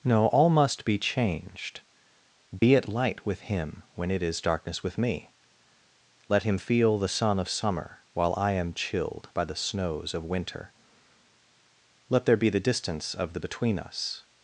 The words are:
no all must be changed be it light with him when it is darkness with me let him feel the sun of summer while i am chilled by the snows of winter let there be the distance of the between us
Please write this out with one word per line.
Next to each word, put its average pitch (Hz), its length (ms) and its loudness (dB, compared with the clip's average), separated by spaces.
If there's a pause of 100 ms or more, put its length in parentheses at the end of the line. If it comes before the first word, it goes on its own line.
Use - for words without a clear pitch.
no 113 240 4
all 147 240 6
must 151 340 2
be 107 140 0
changed - 840 -4 (760)
be 117 180 6
it 123 140 4
light 110 380 -4
with 98 160 -2
him 87 420 -4 (120)
when 87 140 -2
it 95 120 0
is 85 180 -2
darkness 85 420 -2
with 90 140 -6
me 113 340 -2 (1000)
let 101 140 4
him 98 140 2
feel 113 400 4
the 98 100 0
sun 104 300 0
of 90 120 -2
summer - 480 -4 (160)
while 87 240 2
i 101 140 2
am 90 220 -2
chilled - 600 -4
by 85 100 -2
the 87 120 -6
snows 82 580 -4
of 85 100 -6
winter 87 480 -6 (1400)
let 127 180 2
there 117 120 6
be 110 120 4
the 98 100 2
distance 92 540 -4
of 87 200 -4
the 87 60 -4
between 113 380 -2
us - 460 -10 (200)